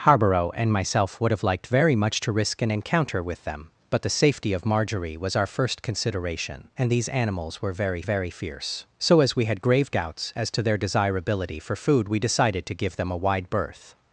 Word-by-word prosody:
Harborough 95 -12 +5
and 115 -2 +1
myself 95 0 0
would 115 - +3
have 110 -5 -1
liked 95 0 0
very 135 +4 +5
much 105 0 +1
to 115 - -2
risk 110 +3 0
an 115 - +1
encounter 105 - 0
with 85 -1 -8
them, 75 +1 -9 0.2
but - - +1
the - - -3
safety 135 -7 +3
of 95 -2 -3
Marjorie 110 -7 -1
was 95 +3 -4
our 100 - +3
first 125 +4 -2
consideration, 95 -6 -4
and 125 -2 0
these 120 -1 +1
animals 100 -11 -3
were 100 - -2
very 95 -2 -3
very 95 -2 -2
fierce. - - -7
So 170 -3 +7
as 125 -7 +3
we 120 -3 +1
had 105 -4 -2
grave 125 +2 +3
doubts 85 -6 -4
as - - -2
to - - -1
their 110 -2 +2
desirability 95 -4 -1
for 95 +6 -5
food 130 -8 +2
we 110 0 +1
decided - - +1
to - - -7
give - - -3
them 90 0 -3
a 90 - -3
wide 95 0 -1
berth. - - -5
105 Hz, 210 wpm, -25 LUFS, 90-115 Hz, 0.2 s, So